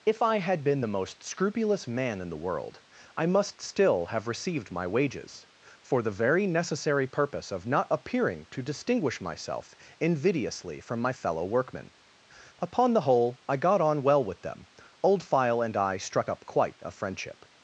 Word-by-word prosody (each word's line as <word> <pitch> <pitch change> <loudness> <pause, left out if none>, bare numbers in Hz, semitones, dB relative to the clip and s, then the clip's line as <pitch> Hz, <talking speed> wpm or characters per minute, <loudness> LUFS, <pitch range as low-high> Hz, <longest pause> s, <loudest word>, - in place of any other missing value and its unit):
If 220 +2 +2
I 225 -2 +4
had 185 -5 0
been 140 -1 +2
the 110 -5 -2
most 95 -1 -5
scrupulous 205 0 0
man 120 -5 -3
in 90 - -9
the 75 -2 -9
world, - - -6 0.4
I 160 - +2
must 200 +3 +2
still 190 - +3
have 110 +2 -4
received 125 - -4
my 90 0 -4
wages, 140 +7 -2 0.4
for 125 - +1
the 110 -4 -4
very 170 - +4
necessary 160 -5 +1
purpose 145 -3 -2
of 95 -3 -6
not 140 +5 +2
appearing 155 - -1
to 135 - -6
distinguish 150 - -1
myself - - -8 0.2
invidiously 170 +4 0
from 120 -2 -6
my 130 +2 +1
fellow 90 -9 -3
workmen. 125 +5 -2 0.7
Upon 245 -1 +3
the 210 -11 +3
whole, 120 0 +4
I 135 - +2
got 185 +7 +4
on 150 -2 +3
well 140 0 +6
with - - -8
them. - - -11 0.3
Old 195 -2 +4
File 120 -5 +3
and 115 -1 -3
I 95 -2 +1
struck 100 - -2
up - - -5
quite - - +1
a - - -9
friendship. - - -8
140 Hz, 175 wpm, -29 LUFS, 115-180 Hz, 0.7 s, well